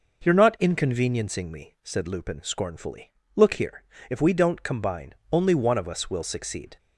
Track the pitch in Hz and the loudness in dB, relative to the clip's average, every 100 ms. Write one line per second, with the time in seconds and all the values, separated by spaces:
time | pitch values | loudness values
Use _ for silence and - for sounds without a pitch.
0 | _ _ 175 175 220 - 180 175 139 120 | _ _ 2 6 6 6 0 2 0 2
1 | 123 120 104 - 87 78 - _ - 101 | 0 0 -4 -6 -8 -12 -16 _ -6 -6
2 | 85 92 - 76 - - 92 80 78 52 | -4 -6 -6 -10 -8 -6 -6 -6 -12 -12
3 | - _ _ - 208 - - - _ - | -20 _ _ 4 4 4 -6 -6 _ -20
4 | - 123 156 180 175 - - 127 101 87 | -10 2 2 4 2 0 -6 -4 -4 -6
5 | 67 - _ 160 190 165 117 117 85 82 | -12 -20 _ 0 2 2 2 0 -2 -8
6 | - 90 80 85 - 82 - - _ | -6 -6 -6 -8 -10 -12 -14 -20 _